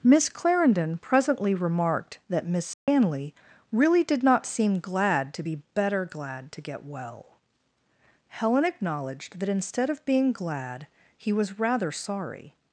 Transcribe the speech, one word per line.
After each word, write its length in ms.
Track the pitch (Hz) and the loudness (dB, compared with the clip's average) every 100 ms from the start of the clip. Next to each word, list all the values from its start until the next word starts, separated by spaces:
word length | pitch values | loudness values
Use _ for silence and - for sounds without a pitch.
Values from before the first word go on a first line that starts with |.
Miss 260 | 240 302 - | 8 6 6
Clarendon 680 | - 339 359 311 180 160 165 | 0 2 4 4 4 0 -4
presently 560 | - 262 269 269 202 | 2 2 2 0 0
remarked 640 | 190 175 170 170 151 - - _ | 0 0 2 2 0 -4 -20 _
that 200 | 175 170 | -4 0
Miss 180 | 175 | -2
Stanley 720 | - - - 285 196 139 143 _ - - _ | -4 -6 2 4 4 0 -8 _ -20 -20 _
really 320 | 220 311 349 | 2 4 4
did 200 | 330 247 | 2 2
not 220 | 262 254 - | 4 2 0
seem 320 | - 214 190 | -2 0 0
glad 540 | 190 185 202 156 135 | -2 0 2 0 -2
to 80 | - | -6
be 220 | 160 156 _ | -6 -8 _
better 300 | - 202 196 | -2 0 -2
glad 480 | 180 156 139 131 131 | -4 -8 -10 -10 -12
to 80 | - | -14
get 240 | 147 139 | -12 -12
well. 520 | 143 139 120 120 - _ _ _ _ _ _ _ _ _ _ | -12 -12 -12 -14 -20 _ _ _ _ _ _ _ _ _ _
Helen 360 | - 226 247 | -4 0 2
acknowledged 760 | 339 - 180 147 131 135 - 175 | 0 -2 -4 -4 -6 -10 -14 -6
that 80 | 196 | -2
instead 420 | 196 - - 262 | -2 -2 -2 -2
of 140 | 294 | -2
being 260 | - 262 269 | 0 2 2
glad, 560 | 226 175 143 127 127 151 _ _ _ | -2 -4 -6 -8 -12 -14 _ _ _
he 160 | - | -2
was 260 | 208 202 202 | -2 -2 -2
rather 320 | 226 247 170 | -2 0 -2
sorry. 640 | - - 202 151 - 143 _ _ | -6 -8 -8 -8 -10 -16 _ _